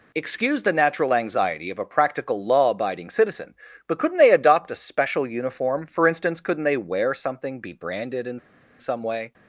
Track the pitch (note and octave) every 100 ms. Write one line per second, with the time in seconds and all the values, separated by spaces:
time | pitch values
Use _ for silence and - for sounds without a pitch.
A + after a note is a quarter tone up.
0 | _ D#3+ - - B3 C#4+ G3+ D#3+ D3 D3
1 | C#3 B2 A2 A2 F#2+ D#2 F2 F#2+ G2 -
2 | D3 - - G#2+ G2+ C3 C3 G2+ G#2 F2
3 | F2 - G#3+ - - _ - - - E3
4 | D#4+ F4+ C4 F3 D3 E3 - A#2 - -
5 | C#3 E3 C3 A#2 B2+ - B2+ C#3 D#3+ -
6 | E3 E3 F3 E3 - D#3 D3 C#3+ F2+ F#2
7 | A#2+ C3+ C3+ C3 C3+ C3 G#2+ E2+ E2+ F#2+
8 | B2 B2+ A#2+ B2 _ _ _ - - A#2+
9 | A2+ A2+ A2+ _